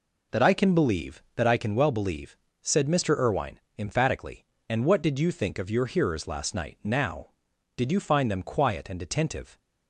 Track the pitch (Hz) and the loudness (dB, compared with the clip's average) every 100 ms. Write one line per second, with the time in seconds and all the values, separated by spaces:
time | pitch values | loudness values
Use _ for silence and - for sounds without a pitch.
0 | _ _ _ 110 139 196 196 170 143 92 | _ _ _ 2 4 4 4 4 4 2
1 | 67 - _ - 117 120 110 104 151 110 | -4 -14 _ 0 2 2 0 0 2 0
2 | 98 76 71 _ _ _ - 160 139 175 | -2 -4 -10 _ _ _ -2 0 2 0
3 | - 139 123 92 69 - _ - 104 120 | 0 2 2 0 -4 -12 _ -8 -2 2
4 | 127 98 73 60 _ _ _ 113 135 202 | 2 0 -6 -14 _ _ _ 0 2 2
5 | 156 135 170 - 95 80 92 113 127 185 | 2 0 -2 0 -4 -4 -2 -2 0 0
6 | 110 80 - 73 - 92 71 - 104 127 | 0 -2 -6 -6 -4 -6 -8 -8 -2 -2
7 | 120 71 - _ _ _ _ - 123 190 | -2 -6 -16 _ _ _ _ -6 -2 -2
8 | - 147 127 95 - - 135 82 - 90 | 2 2 2 -2 -2 0 0 0 -8 -10
9 | 87 147 160 69 62 _ _ _ | -4 -2 -2 -4 -12 _ _ _